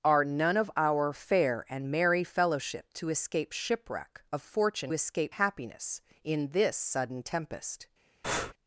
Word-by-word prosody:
Are 150 -1 +7
none 155 +7 +3
of 215 -1 +2
our 150 -1 +3
fair 135 - +2
and 135 +1 -5
merry 175 +3 +5
fellowship 170 -5 0
to 165 - -5
escape 160 0 -1
shipwreck 235 -1 -4
of - - -3
fortune 215 -5 0
escape 155 0 -1
happiness 195 - -2 0.2
in 150 -2 -1
this 195 +9 +3
sudden 130 -1 -2
tempest? 160 +4 -6
155 Hz, 130 wpm, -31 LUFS, 145-175 Hz, 0.2 s, Are